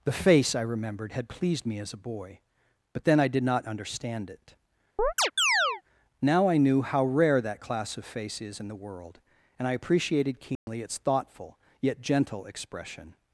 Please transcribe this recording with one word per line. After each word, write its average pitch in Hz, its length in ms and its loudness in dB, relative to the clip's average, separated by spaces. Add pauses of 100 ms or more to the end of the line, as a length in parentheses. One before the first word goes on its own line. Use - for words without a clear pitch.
"The 139 80 0
face, 147 440 6
I 123 60 0
remembered, 110 500 -4
had 123 180 -6
pleased 170 360 -2
me 107 120 -2
as 104 160 -8
a 110 40 -14
boy, 98 420 -12 (520)
but - 120 -8
then 151 160 8
I 143 80 6
did 127 160 2
not 127 240 0
understand 107 640 -6
it; - 240 -20 (1700)
now 170 260 4
I 170 100 4
knew 135 260 4
how 135 200 0
rare 139 380 4
that 107 180 -6
class 110 380 -6
of 110 80 -12
face 107 360 -10
is 104 200 -10
in 104 80 -8
the 104 100 -12
world, 90 400 -14 (400)
and 127 80 -2
I 127 60 0
appreciated 139 680 2
keenly 117 420 -8
its - 160 -10
thoughtful, - 600 -2 (220)
yet 131 200 0
gentle 127 440 0
expression. 82 720 -12 (160)